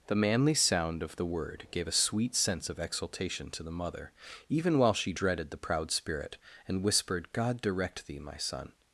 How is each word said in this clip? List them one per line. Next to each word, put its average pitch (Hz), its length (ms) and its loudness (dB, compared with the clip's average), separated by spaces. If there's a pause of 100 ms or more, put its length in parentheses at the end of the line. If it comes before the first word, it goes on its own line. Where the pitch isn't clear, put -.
The 107 80 0
manly 113 380 6
sound 82 500 2
of 80 120 -8
the 92 100 0
word 85 460 -4
gave 85 160 -2
a 85 40 -4
sweet 110 440 2
sense - 340 0
of 85 100 -8
exultation 85 720 -4
to - 120 -10
the 80 80 -8
mother, 82 400 -6 (380)
even 160 280 4
while 120 160 8
she - 200 0
dreaded 82 400 0
the 82 60 -8
proud 80 340 -2
spirit, - 460 -4 (300)
and 95 160 -2
whispered, 92 480 0
"God 120 300 -2
direct 92 460 -2
thee, 71 120 -10
my 73 180 -12
son." - 360 -6 (200)